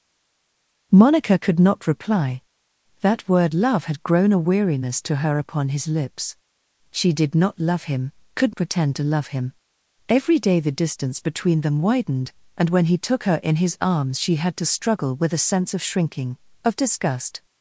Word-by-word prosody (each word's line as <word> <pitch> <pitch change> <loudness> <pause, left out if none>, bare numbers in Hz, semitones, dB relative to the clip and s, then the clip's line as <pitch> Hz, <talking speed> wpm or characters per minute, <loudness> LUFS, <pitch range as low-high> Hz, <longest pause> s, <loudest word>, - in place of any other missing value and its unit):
Monica 220 - +7
could 180 0 0
not 195 +3 +4
reply. 150 -5 -1 0.6
That 205 0 0
word 175 -3 +3
"love" 210 +2 +1
had 155 -3 -6
grown 180 +4 +3
a 195 - +4
weariness 160 -8 0
to 155 - -2
her 150 +1 -1
upon 145 -1 -3
his 140 0 -3
lips. 155 -4 -4 0.5
She 180 - +1
did 155 0 -1
not 180 +1 +1
love 170 +1 -1
him; 135 -4 -4 0.2
could 260 -4 0
pretend 165 -6 -1
to 145 - -3
love 150 -1 -1
him. 130 -2 -6 0.6
Every 270 +8 +3
day 180 -5 +2
the 150 -3 -3
distance 145 -5 -2
between 165 +1 -1
them 150 -1 -1
widened, 165 - -1 0.2
and 170 -1 +1
when 180 -1 +3
he 175 +1 +2
took 255 +10 -2
her 175 -6 +1
in 155 0 +1
his 180 +1 0
arms 140 -8 0
she 175 +2 0
had 175 +3 -3
to 170 - -4
struggle 155 - 0
with 165 +4 -2
a 160 - +3
sense 185 -1 0
of 185 - -3
shrinking, 145 -8 -3 0.3
of 230 -3 0
disgust. 135 - -1
165 Hz, 175 wpm, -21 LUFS, 145-190 Hz, 0.6 s, Monica